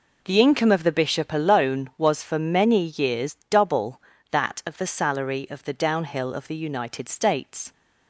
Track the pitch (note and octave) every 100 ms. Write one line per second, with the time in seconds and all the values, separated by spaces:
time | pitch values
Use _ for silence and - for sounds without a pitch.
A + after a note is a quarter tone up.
0 | _ _ - F#3+ C4 C#4+ A3+ F#3+ E3 D#3+
1 | D#3 - D3+ D#3 D#3 D3+ C3+ C3+ C3 -
2 | D#3 D3+ - D#3 D#3+ F3+ A3 A3 E3+ D3+
3 | C3+ A#2 C#3 - _ G#3 G3+ C3+ G#2+ A#2+
4 | _ _ _ D3+ B2+ - - - F#3 -
5 | D#3 C#3 C3+ C3+ - C#3+ - C3+ D#3+ D#3+
6 | D#3+ C#3 B2+ C#3 - D#3+ D#3+ C3+ A#2 -
7 | B2 - A3 C#3+ - - - _ _ _